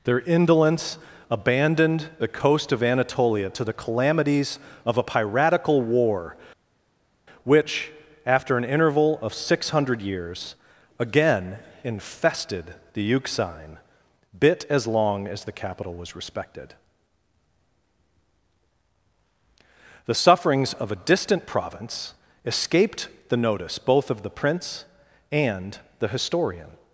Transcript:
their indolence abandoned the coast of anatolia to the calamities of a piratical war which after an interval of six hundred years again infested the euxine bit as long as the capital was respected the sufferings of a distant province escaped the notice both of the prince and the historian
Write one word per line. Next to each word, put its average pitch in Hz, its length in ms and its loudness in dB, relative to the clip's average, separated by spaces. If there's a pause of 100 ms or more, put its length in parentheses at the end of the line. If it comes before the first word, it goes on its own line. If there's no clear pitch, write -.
their 123 180 2
indolence 165 760 4 (320)
abandoned 151 800 2 (100)
the 113 80 -2
coast 147 440 2
of 117 120 2
anatolia 120 680 0
to - 120 -6
the 110 100 -4
calamities 143 840 0 (260)
of 117 120 2
a 123 60 2
piratical 139 800 2
war 113 560 0 (1080)
which 147 460 2 (340)
after 127 320 2
an 120 80 0
interval 151 580 2
of 107 120 -4
six - 340 -2
hundred 127 320 0
years 92 540 -8 (440)
again 117 600 0 (260)
infested 98 920 -6 (200)
the 104 80 -4
euxine 90 760 -4 (600)
bit 165 300 4
as 131 180 0
long 104 400 0
as 98 180 -10
the 107 80 -10
capital 92 420 -10
was 87 200 -14
respected - 600 -14 (3250)
the 117 80 -2
sufferings 156 600 4
of 107 160 -8
a 104 60 -4
distant 170 500 0
province - 680 -8 (300)
escaped - 640 0 (200)
the 123 80 0
notice 110 420 -2
both 139 320 2
of 104 120 -4
the 101 80 -8
prince - 540 -4 (460)
and 104 480 -2 (200)
the 110 100 -2
historian 117 600 -4 (260)